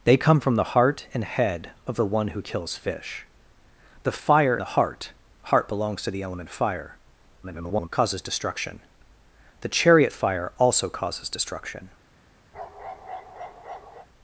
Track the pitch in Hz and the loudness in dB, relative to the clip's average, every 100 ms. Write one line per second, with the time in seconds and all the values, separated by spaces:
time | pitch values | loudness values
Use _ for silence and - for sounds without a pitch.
0 | - 131 - 156 135 113 92 127 127 147 | 6 6 6 6 4 2 2 4 4 2
1 | - 123 104 - 110 85 87 - - 117 | -6 -6 -4 0 0 -2 -10 -12 -8 -2
2 | 104 107 104 104 - 104 85 - 104 87 | 0 0 -2 -6 -6 -6 -6 -6 -6 -6
3 | - - - _ _ _ _ _ - - | -10 -14 -16 _ _ _ _ _ -20 -6
4 | 131 - - 151 139 117 92 - 95 - | -4 -2 4 6 6 2 0 0 0 -2
5 | - - _ _ - 127 - 104 107 98 | -16 -18 _ _ 2 2 2 -4 -4 -4
6 | - 95 95 90 80 - 113 90 73 - | -6 -6 -6 -8 -12 -4 -2 -2 -10 -18
7 | _ _ _ _ 92 82 85 101 85 - | _ _ _ _ -14 -10 -4 -4 -2 0
8 | 113 95 - - 98 - - 90 - _ | 0 -2 -6 -6 -6 -6 -10 -12 -20 _
9 | - - _ _ - _ 113 - 170 165 | -20 -20 _ _ -20 _ -4 2 6 8
10 | 127 - 104 92 90 - 127 113 90 - | 6 2 0 0 -4 2 2 2 -2 -4
11 | 90 - - - - - - 98 92 - | -6 -6 -10 -8 -6 -8 -10 -14 -16 -20
12 | _ _ _ _ _ - - - - - | _ _ _ _ _ -18 -16 -16 -16 -16
13 | - - - - - - - - - - | -14 -14 -14 -18 -18 -18 -18 -18 -18 -20
14 | - _ | -20 _